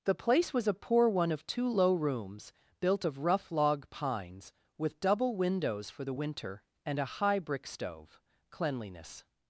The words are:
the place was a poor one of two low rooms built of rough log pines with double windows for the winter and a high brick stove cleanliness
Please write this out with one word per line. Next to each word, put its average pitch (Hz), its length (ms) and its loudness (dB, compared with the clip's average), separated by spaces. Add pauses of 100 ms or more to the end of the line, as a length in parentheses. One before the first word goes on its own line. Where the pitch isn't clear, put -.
the 190 100 2
place 294 360 2
was 226 160 0
a 202 60 2
poor 233 340 4
one 180 240 2
of 156 140 -4
two 247 220 -2
low 190 260 4
rooms 123 580 -2 (280)
built 196 260 0
of 139 200 -4
rough 175 280 0
log 151 380 2
pines 95 640 -6 (240)
with 156 240 -4
double 214 340 2
windows 175 540 0
for 139 160 -10
the 135 100 -4
winter 127 520 -6 (200)
and 143 160 -2
a 131 120 -4
high 202 280 2
brick 143 260 -6
stove 80 540 -10 (300)
cleanliness 113 760 -6 (260)